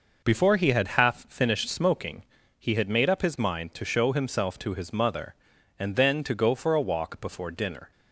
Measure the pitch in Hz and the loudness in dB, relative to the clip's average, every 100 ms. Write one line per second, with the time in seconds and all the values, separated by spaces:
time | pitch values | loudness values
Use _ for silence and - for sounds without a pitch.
0 | _ _ - - 185 208 165 120 95 - | _ _ 0 4 4 4 4 2 2 4
1 | 123 - - - 123 107 - - 175 - | 4 2 -18 -2 0 0 -2 -2 0 0
2 | 82 92 - _ _ _ - 110 98 113 | -6 -12 -18 _ _ _ -2 0 0 2
3 | 143 185 175 143 104 82 85 - - 120 | 2 2 -2 -2 -2 -2 -8 -8 -4 0
4 | 123 139 131 - 95 - 110 92 85 107 | 2 0 -2 -2 -2 -4 -6 -6 -6 -2
5 | 117 80 - _ _ _ _ _ 98 98 | -2 -2 -10 _ _ _ _ _ -4 2
6 | 135 151 143 107 110 131 160 156 107 82 | 2 2 -4 0 0 2 0 0 0 -2
7 | 80 - 98 - 87 85 101 80 - _ | -4 -8 -12 -8 -10 -4 -6 -6 -16 _
8 | _ | _